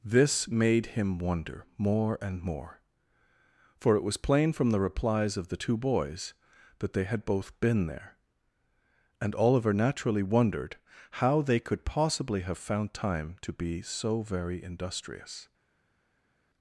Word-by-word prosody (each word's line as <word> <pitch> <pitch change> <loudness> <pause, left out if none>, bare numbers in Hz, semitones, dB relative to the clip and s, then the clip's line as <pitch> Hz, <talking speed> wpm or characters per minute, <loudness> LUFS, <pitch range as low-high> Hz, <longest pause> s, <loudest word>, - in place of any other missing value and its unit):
This 125 +6 +5
made 115 +1 +3
him 95 -4 0
wonder 90 -2 -4
more 110 +2 +1
and 95 -3 -6
more; 80 -8 -8 1.0
for 110 - +5
it - - 0
was 105 -1 0
plain 150 +3 +3
from 140 -6 +2
the 105 -3 +3
replies 105 +2 0
of 95 -3 -6
the 90 - -5
two 115 +6 -1
boys 125 +2 -2 0.4
that - - -5
they 95 - 0
had 110 +1 -4
both 95 -2 -3
been 115 -7 +3
there; - - -12 1.1
and 105 - -1
Oliver 115 -1 +5
naturally 115 -1 +1
wondered 110 +1 +2 0.5
how 135 +5 +5
they 125 -6 +3
could - - -4
possibly 150 -10 0
have 90 -1 -5
found 105 -1 -3
time 85 -3 -4
to - - -8
be 85 -1 -5
so 110 +3 -2
very 90 -5 -5
industrious. 90 0 -9
105 Hz, 145 wpm, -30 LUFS, 95-115 Hz, 1.1 s, This